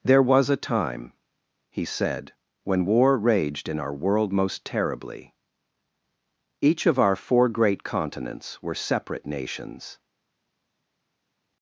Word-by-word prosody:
There 135 +1 +7
was 135 +1 +4
a 140 - +3
time," 65 - -3 0.6
he - - -5
said, - - -4 0.3
"when 95 -2 0
war 125 +7 +5
raged 100 - 0
in 80 0 -3
our 70 -1 -5
world 100 +7 0
most 95 -1 -1
terribly. - - -5 1.3
Each 155 +3 +3
of 150 -7 +4
our 100 -1 +5
four 125 +4 +3
great 110 -3 +1
continents 65 - -6
were - - -5
separate - - -3
nations. 70 -3 -8
100 Hz, 120 wpm, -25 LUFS, 80-125 Hz, 1.3 s, There